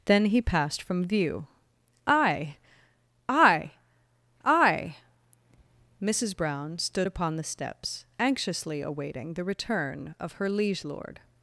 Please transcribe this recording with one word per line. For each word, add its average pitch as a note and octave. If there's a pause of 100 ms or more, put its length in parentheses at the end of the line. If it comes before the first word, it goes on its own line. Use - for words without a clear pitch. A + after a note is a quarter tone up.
Then G#3
he A3+
passed D3
from F3+
view. F3 (600)
I G#3+ (760)
I B3 (720)
I B3+ (1040)
Missus G#3+
Brown D3+
stood F#3
upon E3+
the D#3+
steps - (140)
anxiously F3
awaiting D3
the F3
return D#3
of -
her G3
liege G3+
lord. - (240)